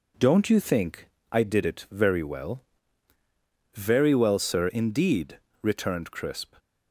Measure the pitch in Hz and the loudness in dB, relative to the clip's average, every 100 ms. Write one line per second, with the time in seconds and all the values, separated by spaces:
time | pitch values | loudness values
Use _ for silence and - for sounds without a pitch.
0 | _ _ 123 190 - 220 - 127 87 - | _ _ 4 4 4 2 2 0 0 -8
1 | - _ _ 113 107 104 90 - - 98 | -20 _ _ -2 2 0 0 -6 -16 0
2 | 104 90 76 69 73 127 _ _ _ _ | 2 2 -4 -8 -10 -12 _ _ _ _
3 | _ _ _ _ _ _ _ - 101 123 | _ _ _ _ _ _ _ -10 0 2
4 | 147 135 110 101 - 92 87 113 113 107 | 4 4 4 2 0 -2 -2 -2 -2 0
5 | 185 107 76 - _ _ 107 104 101 87 | 0 -2 -4 -16 _ _ -4 -2 -4 -6
6 | 82 - 78 - - _ _ _ _ | -8 -10 -10 -10 -14 _ _ _ _